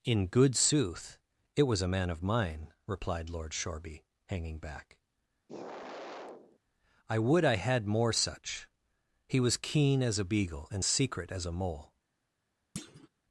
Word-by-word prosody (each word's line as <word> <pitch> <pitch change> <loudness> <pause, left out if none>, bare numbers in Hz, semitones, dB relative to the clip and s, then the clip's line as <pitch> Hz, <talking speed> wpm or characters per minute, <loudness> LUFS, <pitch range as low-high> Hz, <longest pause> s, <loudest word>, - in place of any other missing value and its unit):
"In 110 -6 +1
good 125 +7 +5
sooth, 110 - +2 0.4
it 145 - +6
was 110 -9 +1
a 90 0 -2
man 95 -2 -1
of 85 0 -7
mine," 95 -7 -2
replied 85 -2 -6
Lord 80 -2 -9
Shoreby, 80 -2 -7 0.2
hanging 80 -5 -8
back. - - -15 2.1
"I 110 - -1
would 145 +11 +4
I 150 - +5
had 125 -5 0
more 110 +2 +1
such. - - -1 0.6
He 135 - +1
was 120 -2 +3
keen 140 -4 +2
as 110 -4 0
a 105 - -1
beagle 85 -6 -3
and 95 -3 -3
secret 90 -11 +1
as 95 -1 -6
a 85 - -6
mole." 85 -4 -7
95 Hz, 140 wpm, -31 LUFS, 85-120 Hz, 2.1 s, it